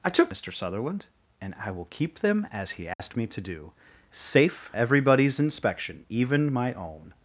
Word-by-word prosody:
I - - +2
took 340 0 +4
Mister 90 - -9
Sutherland, 110 - -5 0.4
and 95 -1 -10
I 100 - -5
will 85 -2 -10
keep 155 - -5
them 210 0 +2
as 95 -2 -4
he 85 -4 -11
asked 90 +6 -7
me 115 -1 -1
to 100 - -9
do, 80 -5 -11 0.4
safe - - +3
everybody's 135 +2 +5
inspection, 150 +1 -1
even 140 +6 +2
my 125 -1 -1
own." 80 -5 -14
120 Hz, 175 wpm, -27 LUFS, 95-145 Hz, 0.4 s, everybody's